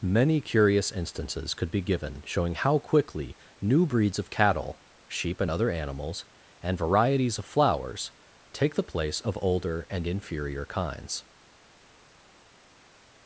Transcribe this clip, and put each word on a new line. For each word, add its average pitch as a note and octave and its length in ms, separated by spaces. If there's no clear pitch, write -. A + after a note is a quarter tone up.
Many B2 380
curious G2+ 500
instances - 600
could - 160
be G2 140
given D2+ 420
showing E2+ 300
how C#3+ 240
quickly D#2 580
new C3 240
breeds A2+ 320
of - 140
cattle, G2 500
sheep - 320
and F2 120
other G2+ 200
animals, D2 540
and F2+ 140
varieties A2+ 600
of - 60
flowers, D2+ 680
take D3+ 220
the F#3+ 100
place D#2 360
of G2 220
older F2+ 480
and F2 160
inferior D2 600
kinds. - 580